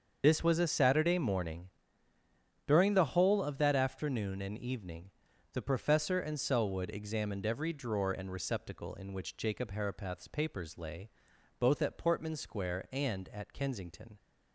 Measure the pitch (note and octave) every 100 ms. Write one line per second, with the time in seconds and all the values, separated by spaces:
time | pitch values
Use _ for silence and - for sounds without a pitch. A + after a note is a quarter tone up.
0 | _ _ D3+ D#3+ E3+ E3 F3 - C3 C#3
1 | D#3 F3+ B2 F#2+ E2+ D#2+ F#2 _ _ _
2 | _ _ _ _ _ _ - D3+ G3 G3
3 | D3+ F3 F#3 G3+ D3 C#3 D3 C#3 C3 -
4 | D3 B2 G2+ F#2+ G2 G#2 A#2+ B2+ F#2 E2
5 | F#2+ _ _ _ _ C3 - C3 - D3+
6 | - F#3 D#3 D3+ - B2+ G#2 F#2+ F#2 G#2
7 | G#2 A2 G#2+ G2 G#2 B2 D#3+ D3+ B2 G#2
8 | F#2+ - F#2+ F#2 - A2+ - F#2 F2+ F2+
9 | G2 F#2+ - - A2 G#2 A#2+ G2+ G#2 -
10 | G2 F2+ - - D#3 G2+ D#2+ - D#2+ E2
11 | G2+ _ _ _ _ _ B2 C#3+ D3+ -
12 | E3+ E3+ D#3+ D#3 - G#2 F2+ F2+ - C3+
13 | C#3 G2 F#2 G#2 G#2 - C#3 A2 F2+ -
14 | G2+ G#2 _ _ _